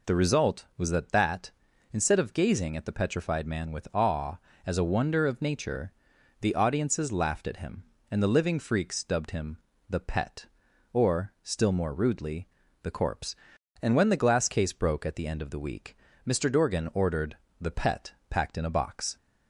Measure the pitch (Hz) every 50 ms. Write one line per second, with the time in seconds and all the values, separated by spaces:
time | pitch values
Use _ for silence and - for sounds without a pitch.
0 | _ - 92 87 92 87 113 151 151 107 90 - - _ _ - 90 82 85 85
1 | 80 _ - 104 101 80 87 92 - - _ _ _ _ _ _ _ _ - 107
2 | - - 202 190 151 107 _ - 180 233 208 113 87 78 78 80 - - - -
3 | 92 - - 90 - - 82 80 78 78 80 80 80 80 78 76 - - - 101
4 | 113 107 80 73 71 71 85 - _ _ - _ - - 87 90 87 85 92 110
5 | 135 156 156 160 156 143 123 - 151 151 147 - - - 67 65 78 95 _ _
6 | _ _ _ _ _ _ _ _ - 107 - 85 107 120 139 147 151 143 - -
7 | 156 139 110 87 82 78 76 - - 76 - - - 67 - 95 - - _ _
8 | _ _ 104 104 101 98 113 151 160 175 170 151 - - 117 101 85 - - -
9 | - - 90 85 80 - - 80 76 78 80 - _ _ _ _ _ - 95 85
10 | - - - - - - _ - - _ _ _ _ _ _ _ _ _ - 120
11 | 120 98 85 85 95 101 _ _ _ - - - 113 101 92 90 85 78 71 78
12 | 107 127 107 - - 78 78 82 92 _ _ _ _ _ _ _ - - - -
13 | 92 67 50 _ - - - _ - - - _ _ _ _ - - 117 117 143
14 | 196 220 202 139 - 120 117 123 123 - - - 98 90 - _ - 82 78 76
15 | - 80 - - 82 76 80 76 76 69 71 73 71 71 57 52 _ - _ _
16 | _ _ _ _ _ 127 127 - - 135 120 151 165 127 92 82 82 80 _ 98
17 | 95 90 80 80 78 76 - _ _ _ _ _ - - - - - 110 - -
18 | _ - _ _ _ _ - 92 76 - - 85 80 82 80 82 67 - - -
19 | - - - _ _ _ _ _ _